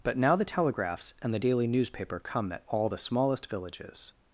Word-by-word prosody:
But - - 0
now 135 +6 +6
the 215 - +1
telegraphs 130 - -1
and 115 -3 -2
the 110 - 0
daily 125 0 +3
newspaper 115 -7 -1
come 95 +1 -4
at - - -9
all 110 0 +1
the 105 -3 -4
smallest 130 +4 +1
villages. 90 -4 -9
120 Hz, 195 wpm, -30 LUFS, 100-130 Hz, -, now